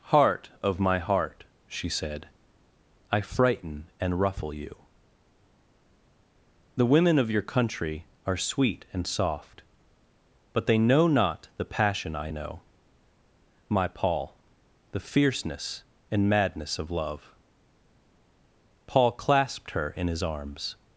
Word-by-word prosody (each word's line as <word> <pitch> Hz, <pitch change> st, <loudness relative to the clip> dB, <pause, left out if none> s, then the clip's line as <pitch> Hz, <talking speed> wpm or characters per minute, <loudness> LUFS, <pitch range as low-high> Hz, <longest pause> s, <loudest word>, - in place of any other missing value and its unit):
"Heart -, -, +4 dB
of 100 Hz, -2 st, 0 dB
my 95 Hz, -2 st, +3 dB
heart," 85 Hz, -, -1 dB, 0.2 s
she -, -, -5 dB
said, 75 Hz, -1 st, -4 dB, 0.8 s
"I 105 Hz, -, +4 dB
frighten 90 Hz, -, 0 dB
and 90 Hz, -1 st, -1 dB
ruffle 95 Hz, -5 st, -1 dB
you. 75 Hz, 0 st, -12 dB, 1.9 s
The 125 Hz, -, +4 dB
women 155 Hz, +3 st, +6 dB
of 115 Hz, -3 st, 0 dB
your 105 Hz, -1 st, +2 dB
country 95 Hz, -, -2 dB, 0.2 s
are 95 Hz, -1 st, 0 dB
sweet 130 Hz, -, 0 dB
and 90 Hz, -2 st, -4 dB
soft, -, -, -3 dB, 0.9 s
but -, -, -1 dB
they 115 Hz, -, +5 dB
know 130 Hz, +9 st, +6 dB
not 120 Hz, -, +2 dB
the -, -, -2 dB
passion 100 Hz, -7 st, 0 dB
I 75 Hz, +1 st, -5 dB
know, 75 Hz, -1 st, -9 dB, 1.1 s
my -, -, +2 dB
Paul -, -, -3 dB, 0.5 s
the -, -, -4 dB
fierceness 130 Hz, -, 0 dB, 0.3 s
and 100 Hz, -1 st, +2 dB
madness 95 Hz, -8 st, +1 dB
of 80 Hz, -, -7 dB
love" 75 Hz, -3 st, -6 dB, 1.5 s
Paul 125 Hz, -3 st, +5 dB
clasped 135 Hz, +1 st, +1 dB
her 75 Hz, -, -2 dB
in 90 Hz, +1 st, -3 dB
his 85 Hz, -1 st, -3 dB
arms. 75 Hz, -4 st, -5 dB
95 Hz, 120 wpm, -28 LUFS, 80-120 Hz, 1.9 s, women